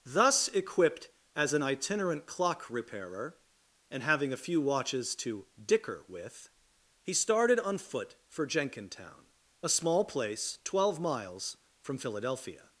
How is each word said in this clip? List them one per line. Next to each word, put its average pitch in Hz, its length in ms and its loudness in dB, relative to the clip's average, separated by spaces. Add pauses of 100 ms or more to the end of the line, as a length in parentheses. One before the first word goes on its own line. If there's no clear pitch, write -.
Thus 220 460 4
equipped 180 600 2 (260)
as 151 180 2
an 147 80 4
itinerant 151 640 -2
clock - 440 -2
repairer, 110 680 -8 (520)
and 135 140 -8
having 143 300 2
a 123 40 -4
few 170 240 0
watches 135 560 0
to 107 300 -6 (160)
"dicker" 101 440 0
with, 92 420 -12 (540)
he 185 100 -6
started 233 460 4
on 196 180 -2
foot - 380 -6 (120)
for - 180 -2
Jenkintown, 117 800 -4 (360)
a 170 80 -2
small 165 360 4
place 110 580 -4
twelve 190 360 2
miles 110 580 -4 (240)
from 135 160 -6
Philadelphia. 113 720 -6 (120)